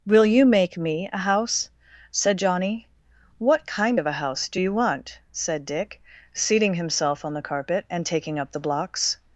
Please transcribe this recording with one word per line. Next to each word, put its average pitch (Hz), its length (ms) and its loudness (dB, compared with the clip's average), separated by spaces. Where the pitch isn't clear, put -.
"Will 220 180 8
you 240 220 6
make 190 320 4
me 165 340 -4
a 202 60 -6
house?" 202 500 -2
said 196 280 0
Johnny. 190 500 -2
"What 277 300 2
kind 220 320 0
of 151 100 0
a 151 60 0
house 139 340 -4
do - 140 -6
you 185 120 0
want?" 208 480 -4
said 151 320 -6
Dick, 151 380 -8
seating 208 400 2
himself 160 500 -2
on 151 80 -6
the 147 80 -6
carpet, 147 480 -4
and 175 160 -4
taking 156 340 -2
up 139 120 -6
the 151 80 -6
blocks. 151 580 -4